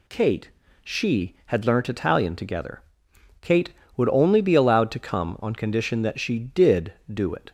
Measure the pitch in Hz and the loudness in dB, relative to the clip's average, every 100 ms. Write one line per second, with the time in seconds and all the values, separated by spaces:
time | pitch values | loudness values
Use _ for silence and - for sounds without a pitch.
0 | _ - 190 98 - _ _ _ - - | _ 0 0 0 -8 _ _ _ -10 -4
1 | 214 117 85 _ - 113 117 120 120 - | 0 0 -2 _ -4 -2 2 0 0 -4
2 | 156 160 90 87 98 85 67 - _ _ | 0 0 0 -6 -8 -8 -8 -16 _ _
3 | _ _ _ _ - 175 175 _ _ - | _ _ _ _ 0 2 2 _ _ -2
4 | 120 131 165 214 190 160 127 113 110 120 | 0 4 4 4 4 4 6 4 2 -4
5 | - 98 85 - 107 110 110 110 - 113 | -6 -4 -4 -6 -8 -4 -2 -2 -2 -2
6 | 110 - - 117 120 - 175 92 82 - | -2 -4 -6 -6 -6 2 4 4 0 -16
7 | - 104 95 - - | -12 -4 -4 -4 -12